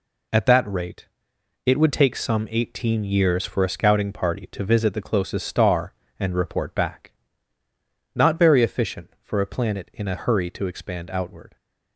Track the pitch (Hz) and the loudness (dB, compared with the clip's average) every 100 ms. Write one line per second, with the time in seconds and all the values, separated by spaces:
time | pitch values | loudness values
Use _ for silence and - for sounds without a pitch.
0 | _ _ _ 110 113 123 101 95 90 - | _ _ _ 0 4 2 2 -6 -6 -10
1 | _ _ _ _ _ _ - 131 156 - | _ _ _ _ _ _ 0 2 2 4
2 | 135 - - 110 110 113 117 - 117 113 | 0 0 -2 -2 -2 -4 -4 -4 -2 -2
3 | 101 98 95 87 - - 92 - 107 104 | 0 2 2 0 -2 -2 -2 2 2 2
4 | 101 - 87 90 92 - 98 113 107 104 | -2 -2 -4 -4 -10 -8 0 2 2 -4
5 | - 104 95 101 - - 107 87 - _ | -2 -2 -2 -6 -4 2 2 2 -2 _
6 | _ _ 95 90 87 - 76 - 85 - | _ _ -2 0 -2 -4 -4 -4 -4 -6
7 | - _ _ _ _ _ _ _ _ _ | -20 _ _ _ _ _ _ _ _ _
8 | _ 120 147 165 170 139 117 - 113 - | _ 0 0 4 4 6 4 0 -4 -4
9 | - _ _ 104 101 - 117 101 85 - | -16 _ _ -2 -2 -2 -2 -2 -8 -8
10 | 101 92 - 107 90 - 95 - - 90 | -6 -4 0 0 0 -4 -6 -6 -8 -8
11 | 87 92 90 85 85 _ _ _ _ | -6 -6 -6 -10 -20 _ _ _ _